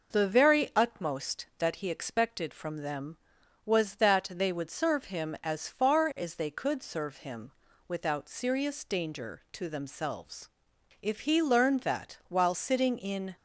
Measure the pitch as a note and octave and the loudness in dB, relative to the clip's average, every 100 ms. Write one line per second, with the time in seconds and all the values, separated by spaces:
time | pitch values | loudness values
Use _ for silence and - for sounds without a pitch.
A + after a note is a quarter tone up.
0 | _ G#3 G3 A3 D4 D4+ - - A#3 - | _ 0 4 6 6 6 4 2 2 0
1 | E3 C3+ - - - _ E3 - F#3+ D#3+ | -4 -4 -6 -10 -12 _ -2 -2 -6 -6
2 | - - A3+ - D#3 - D#3 D3+ C#3+ C#3+ | -4 0 0 -2 -6 -6 -8 -6 -6 -6
3 | C#3+ D#3+ _ _ _ _ - A3 G#3 - | -8 -14 _ _ _ _ 2 2 2 2
4 | G#3 F#3+ - F3 F#3+ E3+ D#3+ - E4 D4 | 6 6 2 -2 0 0 -4 0 2 2
5 | - F3+ D#3 D#3 D#3+ D#3 - - C4 D#4 | -2 -4 -4 -4 -4 -4 -6 0 4 4
6 | D#4+ - E3+ - D3+ - C#4 C#4+ - E3 | 2 -2 -6 -4 -4 -2 -2 -2 -4 -4
7 | D3 C3+ C#3 A#2 B2+ _ _ _ _ F3 | -6 -6 -10 -10 -12 _ _ _ _ -4
8 | D#3+ D3 - - B3 C4 C#4+ C#4 - F#3 | -2 -2 -6 -4 -2 0 -2 -6 -4 -2
9 | D#3+ D3+ A2+ E2+ _ - E3+ D3+ C#3 - | -2 -6 -8 -10 _ -8 -6 -4 -6 -6
10 | D3+ G#2 - - - _ _ _ _ _ | -4 -4 -10 -18 -18 _ _ _ _ _
11 | G#3 G#3+ - D#4+ D#4 A#3+ C4 C4+ D#3+ A#2+ | -6 -4 0 2 4 4 4 2 0 -4
12 | - - _ F#3 F3+ F3+ - B3+ C4 B3 | -6 -20 _ 2 2 0 -2 2 2 0
13 | G3 G3 F#3+ F3+ | -6 -6 -8 -10